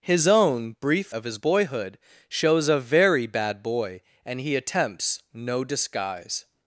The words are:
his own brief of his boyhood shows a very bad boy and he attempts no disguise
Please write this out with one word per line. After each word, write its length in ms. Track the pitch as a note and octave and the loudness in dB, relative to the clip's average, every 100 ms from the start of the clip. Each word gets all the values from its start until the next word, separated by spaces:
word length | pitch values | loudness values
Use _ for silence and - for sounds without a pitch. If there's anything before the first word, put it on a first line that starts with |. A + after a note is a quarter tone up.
his 240 | - F3 D#3+ | 0 2 6
own 480 | A3 F#3 A#2+ A2+ A2+ | 6 4 2 -6 -4
brief 320 | C#3 F3 F#3+ | 0 0 0
of 100 | A2+ | -8
his 160 | A2+ G#2+ | -8 -4
boyhood 600 | D3+ G3 F#3 B2+ G2 G2 _ - _ | 0 0 0 -4 -8 -12 _ -20 _
shows 380 | - D#3 D#3+ D3 | 0 2 4 4
a 120 | D3 | 0
very 460 | A#2+ D#3 G3 D3+ A2+ | 4 4 6 4 0
bad 360 | A2 G#2+ G2+ | -2 -2 -4
boy 380 | A2+ A#2+ G#2 F#2 _ _ | -4 -4 -4 -8 _ _
and 160 | - B2+ | -12 -8
he 160 | C#3+ C#3 | -2 -2
attempts 680 | - F#3 C3 F2 - - _ | -2 -2 -2 -4 -8 -8 _
no 280 | A2+ A#2+ B2 | -10 -4 -4
disguise 840 | C3 C#3 - A2+ F#2+ F2+ E2+ - _ _ | -4 -6 -6 -6 -6 -8 -10 -12 _ _